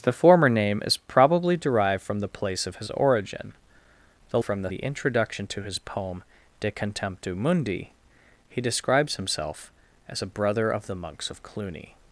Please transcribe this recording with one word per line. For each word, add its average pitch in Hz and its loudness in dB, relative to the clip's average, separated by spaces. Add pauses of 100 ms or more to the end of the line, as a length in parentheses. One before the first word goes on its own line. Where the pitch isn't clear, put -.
The 127 2
former 170 8
name 104 2
is - 0
probably 175 4
derived 104 2
from 104 -4
the 101 -2
place 92 -4
of 92 -8
his 110 -10
origin, 113 0 (760)
the 120 2
from 101 -4
the 92 -4
the 92 -6
introduction 120 -2
to - -8
his 98 -8
poem 92 -8 (360)
'De 107 -2
Contemptu 101 -6
Mundi' 107 -2 (580)
he - -6
describes 131 0
himself 76 -6 (360)
as - -8
a 101 -6
brother 104 0
of 110 -4
the 101 -6
monks 82 -10
of - -14
Cluny. - -10 (160)